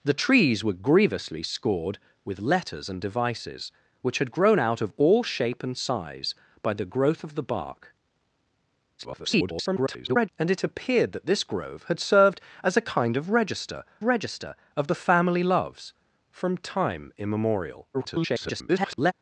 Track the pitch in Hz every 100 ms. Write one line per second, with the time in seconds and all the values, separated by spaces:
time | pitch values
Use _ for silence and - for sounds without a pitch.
0 | 139 139 - 262 151 107 107 90 101 175
1 | 202 90 - 80 85 - 113 90 90 101
2 | _ _ - 95 110 180 - 78 71 92
3 | 98 117 120 113 - 65 - _ _ _
4 | 127 - 135 156 202 202 113 117 104 -
5 | 147 226 233 - 120 123 127 127 - 120
6 | 80 67 67 - _ _ 110 104 92 127
7 | 139 165 160 151 131 107 69 - - _
8 | _ _ _ _ _ _ _ _ _ _
9 | - - - 208 90 82 - 190 135 -
10 | 62 131 220 - 165 190 170 - - 247
11 | 113 95 139 202 - 95 69 73 - 165
12 | - 202 196 190 - - 185 226 226 -
13 | 117 123 170 233 202 - - 69 - _
14 | 220 247 120 - 78 - _ - 147 170
15 | - 175 180 175 180 180 73 - - _
16 | _ _ _ - 180 185 - 196 156 82
17 | 71 - 104 107 110 104 78 - - 135
18 | 127 170 160 117 - - - 190 190 -
19 | 160 -